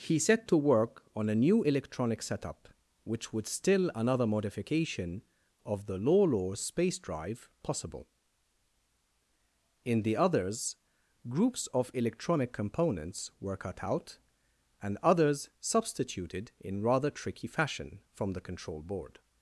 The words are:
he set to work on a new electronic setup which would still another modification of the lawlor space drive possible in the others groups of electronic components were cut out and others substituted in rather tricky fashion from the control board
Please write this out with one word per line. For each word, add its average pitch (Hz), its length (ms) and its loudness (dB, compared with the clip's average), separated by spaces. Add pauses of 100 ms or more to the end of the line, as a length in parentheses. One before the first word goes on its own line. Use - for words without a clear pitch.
he 160 140 2
set 220 320 2
to 180 80 4
work 131 480 4 (100)
on 107 140 0
a 107 140 4
new 202 200 6
electronic 131 600 0
setup - 480 -8 (340)
which 113 300 -6
would 107 120 -2
still 185 480 2
another 120 320 2
modification 107 960 -2 (420)
of 104 220 -4
the 95 100 -4
lawlor 117 580 4
space 180 420 -2
drive 90 520 -8 (140)
possible - 440 -6 (1800)
in 117 200 2
the 107 120 2
others 123 640 0 (500)
groups 202 460 0
of 127 200 0
electronic 127 600 0
components 104 760 -2 (100)
were 95 160 -4
cut - 260 -10
out 113 380 -4 (640)
and 101 180 -4
others 160 480 4 (100)
substituted - 1000 -4
in 101 240 -6
rather 131 260 2
tricky - 380 -8
fashion 98 560 -4 (100)
from 101 180 -2
the 90 100 -6
control 82 420 -10
board 82 340 -8 (240)